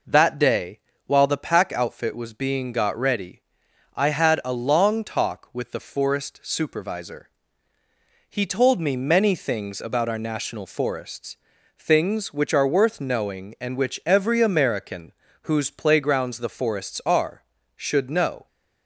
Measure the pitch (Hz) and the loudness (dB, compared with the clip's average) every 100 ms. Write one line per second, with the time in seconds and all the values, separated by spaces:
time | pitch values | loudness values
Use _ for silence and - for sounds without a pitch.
0 | - 147 165 147 143 110 90 - _ _ | 4 4 4 4 2 2 -2 -12 _ _
1 | - 139 139 139 - 170 190 120 123 - | 0 4 4 2 2 2 2 0 -2 -2
2 | 113 120 113 110 135 135 127 117 104 98 | -6 -4 -12 -6 -4 -4 -4 -2 -2 0
3 | 135 117 90 - _ _ _ _ _ - | -2 -2 -6 -14 _ _ _ _ _ -2
4 | 147 143 160 160 131 127 123 156 202 220 | -2 2 2 2 -2 -4 2 4 4 0
5 | 214 - 104 90 _ 123 120 113 - 139 | -2 0 0 -2 _ -8 -6 -8 -6 -2
6 | 139 143 - - - - 156 110 98 90 | 0 0 -4 -14 -8 -4 -4 -6 -8 -8
7 | 90 78 _ _ _ _ _ _ _ _ | -10 -16 _ _ _ _ _ _ _ _
8 | _ _ _ - 190 190 247 220 156 131 | _ _ _ -6 -4 2 2 4 0 -2
9 | 135 175 208 185 - 113 101 101 113 120 | 2 2 4 0 -2 -4 -4 -8 -4 -2
10 | 117 110 113 110 - 113 98 - 123 85 | -2 -4 -4 -6 -6 -8 -8 -4 -4 -4
11 | 87 - - - _ _ _ _ - 156 | -10 -14 -16 -18 _ _ _ _ 2 2
12 | 180 214 - 143 147 147 139 170 220 - | 4 -4 -6 -4 0 2 2 4 2 0
13 | 135 120 104 95 95 113 127 127 131 - | -4 -2 -2 -6 -10 -10 -8 -2 -2 -2
14 | 165 196 196 233 220 170 131 101 - 90 | 2 2 4 2 2 4 2 0 -6 -12
15 | 82 _ _ _ - 151 135 - 156 156 | -12 _ _ _ -2 -2 -2 -2 2 4
16 | 139 135 127 113 117 - 120 101 - - | 4 0 -2 -4 -8 -2 -2 -2 -8 -6
17 | - 175 85 - _ _ _ _ - 147 | 0 0 0 -10 _ _ _ _ -2 -2
18 | 127 165 160 - - _ _ _ | 0 0 0 -4 -18 _ _ _